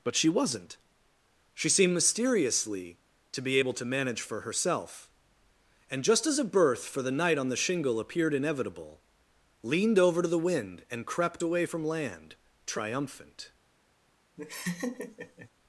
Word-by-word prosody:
But 120 - -4
she 160 - +5
wasn't. 110 - -1 0.8
She 160 - -1
seemed 180 +4 +7
mysteriously 165 - +2 0.3
to 140 - -6
be 135 0 +2
able 130 -2 +3
to 125 - -7
manage 130 -2 -2
for - - -8
herself, - - -3 0.8
and 130 0 -5
just 225 - +5
as 300 -2 +2
a - - +1
berth 195 -3 +3
for 135 - -5
the 130 0 -3
night 160 +3 +2
on 130 -1 -2
the 125 - -2
shingle 150 -8 0
appeared 160 +7 -1
inevitable, 120 - -4 0.6
leaned 190 - +3
over 175 -1 +5
to 175 - 0
the 175 0 +1
wind 160 - -3
and 115 -1 -8
crept 175 0 -2
away 170 0 0
from 165 -1 -4
land, 130 - -6 0.3
triumphant. 130 +6 -7
150 Hz, 140 wpm, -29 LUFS, 120-175 Hz, 0.8 s, seemed